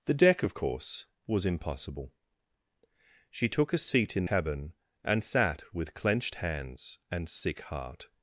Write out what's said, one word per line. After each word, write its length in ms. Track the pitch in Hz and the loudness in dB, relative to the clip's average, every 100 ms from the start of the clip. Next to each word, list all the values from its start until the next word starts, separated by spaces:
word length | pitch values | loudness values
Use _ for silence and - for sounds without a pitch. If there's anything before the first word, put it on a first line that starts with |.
The 80 | - | 0
deck, 260 | 143 180 180 | 6 6 6
of 140 | 98 | -2
course, 540 | - 67 62 - - - _ - | -2 -2 -2 -6 -10 -12 _ -2
was 180 | 107 | 2
impossible. 680 | 92 85 - 69 - 71 67 _ _ _ _ _ _ _ _ _ _ _ _ | 2 0 -4 -6 -8 -8 -12 _ _ _ _ _ _ _ _ _ _ _ _
She 200 | - 117 | -2 0
took 240 | - 147 | 2 2
a 40 | 170 | 4
seat 380 | - 131 107 | 4 4 2
in 120 | 98 | -2
cabin 500 | 90 98 80 71 76 _ _ _ | 0 0 0 -4 -8 _ _ _
and 200 | - 107 | -2 0
sat 380 | - 131 98 76 - | 2 2 2 -2 -8
with 200 | 87 80 | -6 -6
clenched 420 | - 107 113 - - | -2 0 0 -2 -6
hands 640 | 85 76 65 65 - - _ | -4 -4 -6 -10 -14 -14 _
and 160 | 87 82 | -6 0
sick 320 | - 90 - | 0 0 -2
heart. 460 | - 73 64 82 - _ | -10 -10 -10 -14 -20 _